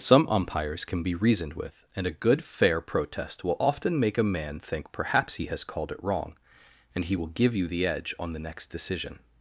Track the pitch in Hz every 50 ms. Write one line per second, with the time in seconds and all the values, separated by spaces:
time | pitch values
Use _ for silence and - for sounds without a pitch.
0 | - - 123 147 160 - 110 101 90 - - 82 78 73 76 76 - - - 87
1 | 80 92 87 87 104 117 113 92 85 73 - - - - _ - _ _ _ 98
2 | 90 90 82 _ - 113 131 165 - - - - 110 92 82 82 - - - 82
3 | 73 - - - 76 - - - - 87 - - - 147 143 - - 180 170 147
4 | 120 107 - - - 104 95 82 76 73 71 76 - - 82 76 - - - -
5 | 85 - - - - - - - 82 - - 78 - - - 78 78 - - -
6 | - 98 98 82 - - - _ _ _ _ - - - _ _ _ _ _ 87
7 | 87 82 95 85 85 80 80 - 120 123 117 98 87 85 92 87 90 87 78 73
8 | - - - - 87 82 82 78 78 78 - - - - - 82 - - 92 80
9 | - 67 64 - _ _ _ _